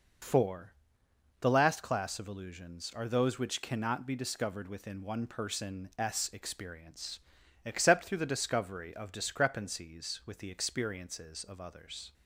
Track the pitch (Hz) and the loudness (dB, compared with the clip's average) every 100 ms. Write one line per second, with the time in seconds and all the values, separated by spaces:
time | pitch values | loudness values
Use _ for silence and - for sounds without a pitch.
0 | _ _ - 135 101 90 101 _ _ _ | _ _ 4 6 6 0 -10 _ _ _
1 | _ _ _ _ 127 131 151 - - 110 | _ _ _ _ 6 8 8 4 0 0
2 | 95 - 104 98 92 87 87 87 - - | 0 -6 -6 -8 -8 -10 -12 -8 -8 -4
3 | 117 123 127 123 120 - - 117 113 123 | 2 6 4 4 -2 -2 -2 0 2 0
4 | 127 127 123 - 110 95 92 98 - 98 | -2 -2 -2 0 0 0 -6 -8 -6 -8
5 | 98 113 117 - 104 - 101 95 92 - | -4 -2 -2 -2 -2 -2 -4 -6 -8 -2
6 | 110 - - 98 - - 92 82 82 87 | 0 0 -4 -4 -8 -8 -8 -10 -14 -10
7 | - - - - - - 117 - - 175 | -10 -10 -16 -20 -20 -12 -8 4 8 8
8 | - 127 160 - - 117 95 95 82 - | 4 -2 0 0 2 2 0 -6 -8 -8
9 | 104 107 - - 135 - 98 - 82 82 | -8 -4 -4 4 4 4 -4 -6 -8 -10
10 | - - - 104 98 90 - - 113 92 | -8 -8 -8 -8 -8 -4 -2 0 -2 -4
11 | 90 - 82 80 - 92 87 82 82 - | -8 -10 -10 -10 -10 -10 -10 -12 -12 -12
12 | - _ | -12 _